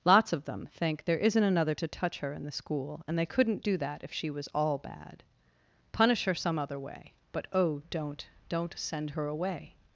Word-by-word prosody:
Lots 195 +3 +8
of 155 -3 -2
them - - -7
think 155 -3 -1
there 170 -2 +3
isn't 220 +2 +5
another 165 -6 +4
to 165 - -3
touch 175 +2 -3
her 140 0 -3
in - - -9
the 145 - -7
school, 145 +2 -4
and 165 +2 -1
they 165 - +3
couldn't 225 +2 +2
do 200 -3 +2
that 145 -2 -5
if - - -10
she 155 - -3
was 145 -1 -6
all 150 -1 +2
bad. 140 - -14 0.7
Punish 225 0 +5
her 185 - +3
some 170 -1 0
other 140 -1 -3
way, 135 - -11 0.2
but - - -4
oh, 170 -6 +3
don't, 150 -4 -5 0.2
don't 170 0 -2
send 150 -2 -3
her 150 0 -2
away! 165 +3 -4
160 Hz, 210 wpm, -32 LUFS, 150-180 Hz, 0.7 s, Lots